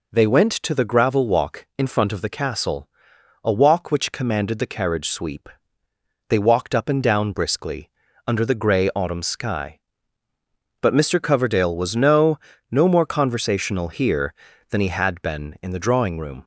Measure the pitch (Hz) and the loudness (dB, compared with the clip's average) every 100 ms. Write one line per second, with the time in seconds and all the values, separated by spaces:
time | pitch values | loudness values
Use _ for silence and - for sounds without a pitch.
0 | _ 113 110 131 220 - - 135 110 117 | _ 2 4 4 2 -2 -4 -2 2 4
1 | 127 135 120 87 71 - _ - 135 - | 4 2 2 2 0 -8 _ -6 -2 0
2 | 104 98 104 - 139 113 92 71 - _ | 0 -2 -8 -6 -6 -4 -4 -4 -8 _
3 | _ _ _ _ 113 104 143 175 - 143 | _ _ _ _ -2 4 4 4 0 -4
4 | - - 123 107 101 113 127 - 92 82 | -4 -4 -2 0 0 -2 -6 -2 -2 -2
5 | - - 85 71 - _ _ _ _ _ | -4 -6 -6 -8 -14 _ _ _ _ _
6 | _ _ _ 110 104 120 - 120 127 135 | _ _ _ 2 4 4 2 -4 0 0
7 | 120 104 104 95 82 - 80 73 76 _ | 2 2 0 -2 -4 -4 -6 -10 -12 _
8 | _ _ - 113 117 120 104 95 95 98 | _ _ -4 -2 0 0 2 2 2 0
9 | 90 87 85 - 120 82 73 - _ _ | -4 -4 -6 -6 -6 -6 -8 -14 _ _
10 | _ _ _ _ _ _ _ _ 117 123 | _ _ _ _ _ _ _ _ 2 2
11 | 156 175 - 135 123 104 90 85 90 113 | 2 0 0 0 2 2 0 -2 -4 2
12 | 139 151 156 156 - _ _ 123 180 175 | 4 4 2 0 -10 _ _ 0 4 2
13 | 160 151 135 117 - 98 - 95 85 - | 0 0 0 -2 -2 -2 -2 -4 -4 -2
14 | 127 76 71 _ - _ _ 107 95 85 | 0 0 -2 _ -20 _ _ -2 -2 0
15 | 95 87 82 76 73 76 95 92 101 127 | -2 -2 -6 -6 -10 -10 -8 -4 0 0
16 | 107 82 76 65 | 0 -4 -8 -10